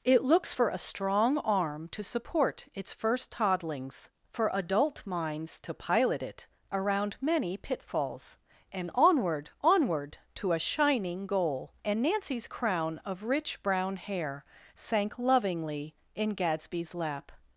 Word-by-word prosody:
It 255 0 +6
looks 330 +7 +4
for 245 -3 +3
a - - -4
strong 205 +8 +2
arm 170 - 0
to 210 +4 -7
support 245 - -1
its 195 -1 -5
first 235 +3 -1
toddlings; 165 - -1 0.2
for 225 -2 +1
adult 195 - +1
minds 160 -4 -4
to - - -6
pilot - - +2
it - - -8 0.2
around 200 +1 0
many 275 - +1
pitfalls; - - -4 0.3
and 180 -3 -6
onward, 245 - +4
onward! 250 - +3 0.2
To 190 -3 0
a 165 - +1
shining 195 - +2
goal!" 175 -9 -1
and 210 +1 +1
Nancy's 300 - 0
crown 165 -9 -1
of 195 0 -7
rich 280 +6 0
brown 190 -1 +1
hair 165 -8 -5 0.3
sank 210 0 -1
lovingly 165 - +1 0.2
in 215 0 -1
Gadsby's 170 -1 -2
lap. 155 -5 -5
195 Hz, 135 wpm, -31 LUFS, 170-240 Hz, 0.3 s, It